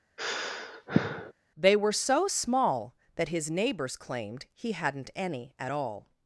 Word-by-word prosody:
They 190 +6 +8
were 210 0 +3
so 270 - +4
small 240 - +2 0.2
that 165 0 -1
his 160 -2 -2
neighbors 185 - 0
claimed 120 0 -8
he 235 -2 -4
hadn't 140 - -3
any 145 -9 -5
at 130 0 -5
all. 140 -8 -4
160 Hz, 125 wpm, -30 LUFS, 130-210 Hz, 0.2 s, They